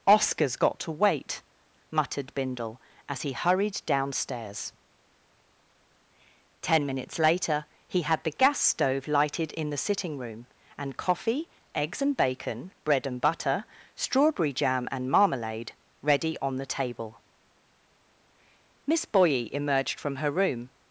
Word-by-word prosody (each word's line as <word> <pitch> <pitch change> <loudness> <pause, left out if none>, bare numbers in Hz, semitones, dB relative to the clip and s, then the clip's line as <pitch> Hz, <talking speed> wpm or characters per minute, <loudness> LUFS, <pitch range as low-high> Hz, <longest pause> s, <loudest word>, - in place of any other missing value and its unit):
"Oscar's 205 - +6
got - - +2
to 165 - -4
wait," 160 -1 +1 0.5
muttered 140 0 -1
Bindle 125 -3 -4 0.3
as 140 -3 -4
he 140 -3 -3
hurried 185 - +1
downstairs. 125 -6 -2 1.9
Ten 160 -3 +3
minutes 135 +1 -5
later 155 -2 +3 0.2
he 180 - +1
had 160 0 0
the 160 - -1
gas 265 - +4
stove 135 +1 +3
lighted 150 +2 +1
in 155 -2 -3
the 145 - -3
sitting 180 -8 -2
room, 115 -1 -9 0.3
and 140 -2 -6
coffee, 225 - 0 0.2
eggs 165 - -2
and 280 0 +2
bacon, 130 - -1
bread 145 -2 +3
and 125 -2 -4
butter, 150 +5 +1 0.3
strawberry 265 - +2
jam 130 -1 +1
and 130 -1 -3
marmalade 115 - +2 0.3
ready 150 +2 +2
on 135 -1 -2
the 135 +1 -5
table. 120 -5 -4 1.6
Miss 320 +2 +1
Boye 145 - +4
emerged 140 -1 0
from 140 -2 -4
her 145 +1 0
room 140 -8 0
145 Hz, 130 wpm, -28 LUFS, 130-170 Hz, 1.9 s, Oscar's